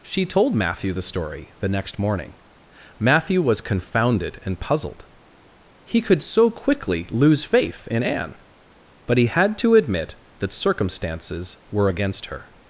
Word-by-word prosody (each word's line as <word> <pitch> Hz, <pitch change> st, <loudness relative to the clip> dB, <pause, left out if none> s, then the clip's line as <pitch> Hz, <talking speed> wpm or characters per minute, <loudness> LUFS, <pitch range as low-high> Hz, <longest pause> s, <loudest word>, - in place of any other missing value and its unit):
She 190 Hz, -1 st, -2 dB
told 190 Hz, -, +2 dB
Matthew 95 Hz, -2 st, -1 dB
the 95 Hz, +1 st, -5 dB
story 90 Hz, -, -7 dB
the 100 Hz, -, -3 dB
next 95 Hz, +1 st, -4 dB
morning. 100 Hz, -2 st, -3 dB, 0.6 s
Matthew 160 Hz, -, +3 dB
was 105 Hz, -8 st, +2 dB
confounded 105 Hz, +2 st, -1 dB
and 95 Hz, -2 st, -6 dB
puzzled; 145 Hz, -, -3 dB, 0.8 s
he 230 Hz, -, +1 dB
could 190 Hz, -8 st, +3 dB
so 230 Hz, +1 st, +5 dB
quickly 95 Hz, -, -2 dB
lose 145 Hz, +5 st, +4 dB
faith 240 Hz, -, 0 dB
in 115 Hz, +1 st, -1 dB
Anne -, -, -3 dB, 0.7 s
but 120 Hz, -, +3 dB
he 120 Hz, -, +6 dB
had 190 Hz, -, +2 dB
to 230 Hz, -1 st, +3 dB
admit 95 Hz, -, +2 dB, 0.2 s
that -, -, -4 dB
circumstances 85 Hz, +2 st, -2 dB
were 100 Hz, -1 st, +2 dB
against 95 Hz, 0 st, -2 dB
her. -, -, -13 dB
115 Hz, 145 wpm, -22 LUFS, -, 0.8 s, he